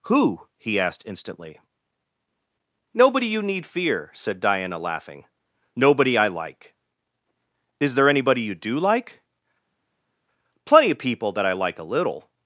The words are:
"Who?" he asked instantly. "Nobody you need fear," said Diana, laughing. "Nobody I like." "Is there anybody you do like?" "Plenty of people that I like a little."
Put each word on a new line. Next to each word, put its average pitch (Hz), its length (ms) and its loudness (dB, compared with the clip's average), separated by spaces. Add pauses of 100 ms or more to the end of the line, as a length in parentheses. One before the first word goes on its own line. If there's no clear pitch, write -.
"Who?" 208 420 0 (100)
he 104 220 -4
asked 90 260 -4
instantly. 87 540 -14 (1300)
"Nobody 247 360 4
you 214 160 -4
need 196 240 -6
fear," 127 480 -4
said 101 240 -8
Diana, 92 400 -2
laughing. 82 460 -10 (500)
"Nobody 131 420 4
I 107 120 4
like." 82 440 -10 (1080)
"Is 139 160 -2
there 139 120 6
anybody 135 340 2
you 104 120 -6
do 107 240 -6
like?" 208 460 -4 (1400)
"Plenty 294 260 6
of 135 80 -2
people 113 320 -2
that 98 160 -2
I 92 60 0
like 92 260 -4
a 82 60 -14
little." 92 480 -6 (120)